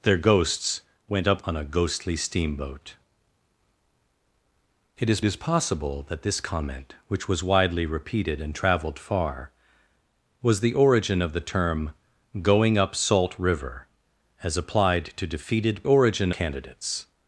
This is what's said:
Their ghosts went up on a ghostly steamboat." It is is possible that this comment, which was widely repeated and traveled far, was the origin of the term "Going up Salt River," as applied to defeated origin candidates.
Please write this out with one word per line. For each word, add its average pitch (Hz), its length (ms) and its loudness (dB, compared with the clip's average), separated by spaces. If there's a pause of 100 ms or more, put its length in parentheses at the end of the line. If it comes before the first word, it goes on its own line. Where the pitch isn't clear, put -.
Their 98 140 4
ghosts 87 640 2 (260)
went 98 200 0
up 98 200 2
on 87 80 -4
a 78 100 -4
ghostly 82 520 -2
steamboat." 71 800 -6 (2000)
It 110 120 0
is 107 160 2
is 101 120 0
possible 73 720 -2
that 80 160 -8
this 101 160 -2
comment, 69 560 -8 (120)
which - 200 -4
was 90 160 -2
widely 90 420 2
repeated 80 560 -4
and 76 140 -8
traveled 80 420 0
far, 76 540 -6 (920)
was 113 180 2
the 117 140 0
origin 120 480 4
of 82 120 -2
the 85 60 -2
term 80 540 -2 (480)
"Going 104 360 6
up 95 180 2
Salt 92 420 0
River," 71 500 -2 (540)
as 85 160 -2
applied 90 480 2 (120)
to 90 100 -6
defeated 104 560 -4
origin 117 480 4
candidates. 69 760 -6 (220)